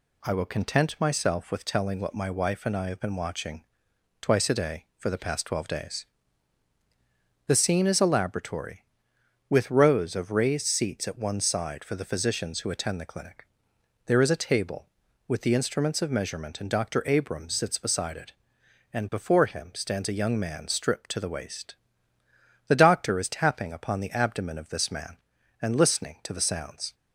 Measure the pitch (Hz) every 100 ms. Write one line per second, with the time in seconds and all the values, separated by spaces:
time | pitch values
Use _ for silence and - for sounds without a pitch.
0 | _ _ - 95 90 110 92 135 156 -
1 | 151 143 101 85 - 101 - 107 98 95
2 | 101 104 95 92 92 101 113 101 92 92
3 | 104 95 85 - 80 78 _ _ _ _
4 | _ _ - 104 - 120 80 80 _ _
5 | 104 92 - 78 - 82 78 76 - -
6 | - _ _ _ _ _ _ _ _ _
7 | _ _ _ _ - 139 - 175 190 190
8 | 190 135 92 90 - 82 - 85 _ _
9 | _ _ _ _ _ 139 - 131 147 123
10 | 85 95 90 107 123 147 - - 107 -
11 | - 120 104 101 - 95 82 76 - 95
12 | 92 95 117 - 85 82 98 87 - 92
13 | 82 - 76 - - _ _ _ _ _
14 | - 123 135 165 - 120 87 73 _ _
15 | _ _ - 120 120 123 127 - 151 151
16 | 156 120 95 85 78 - 101 107 110 -
17 | - 143 143 78 82 - 110 - - -
18 | 85 80 - _ _ _ _ _ _ 120
19 | 104 107 - 175 139 78 78 - - 98
20 | 101 101 107 113 90 78 78 - - -
21 | _ 110 95 76 64 - - - _ _
22 | _ _ _ _ _ _ _ 143 160 180
23 | - 92 95 - 160 - 92 82 - 98
24 | 98 117 120 - 90 78 78 82 - 78
25 | 78 - _ _ _ _ 113 120 170 -
26 | - 76 - 90 - 87 73 - - _
27 | _